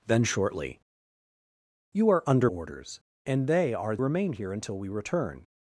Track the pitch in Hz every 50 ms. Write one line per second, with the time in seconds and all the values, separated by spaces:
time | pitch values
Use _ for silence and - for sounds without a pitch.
0 | _ - 113 117 117 - - - 95 98 - 78 71 64 - _ _ _ _ _
1 | _ _ _ _ _ _ _ _ _ _ _ _ _ _ _ _ _ _ _ 196
2 | 226 220 190 165 - - 135 127 120 120 90 87 80 71 71 67 - - - -
3 | _ _ _ _ _ - 135 135 131 131 160 180 175 131 113 90 98 110 110 104
4 | 131 135 151 180 202 185 127 104 104 92 98 107 - - 101 95 101 95 101 107
5 | 101 - - 175 135 82 71 64 - _ _ _ _